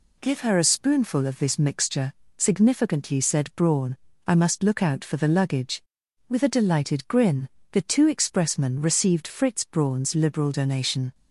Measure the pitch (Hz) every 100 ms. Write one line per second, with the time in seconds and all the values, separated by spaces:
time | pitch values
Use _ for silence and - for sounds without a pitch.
0 | _ _ 262 277 240 185 160 - 269 294
1 | 233 143 135 135 139 - 143 - - 143
2 | 135 - - - - 185 220 254 240 151
3 | - 135 - 156 143 - 170 143 127 131
4 | - _ - 170 170 - 196 208 170 135
5 | - 147 151 175 185 135 127 - _ _
6 | _ _ _ 247 277 254 202 160 139 143
7 | - 240 220 135 131 - - 202 - -
8 | 311 - - 190 160 - 131 131 160 -
9 | 202 170 - - 269 - - 165 139 127
10 | 135 160 156 151 147 143 135 135 127 131
11 | 127 _ _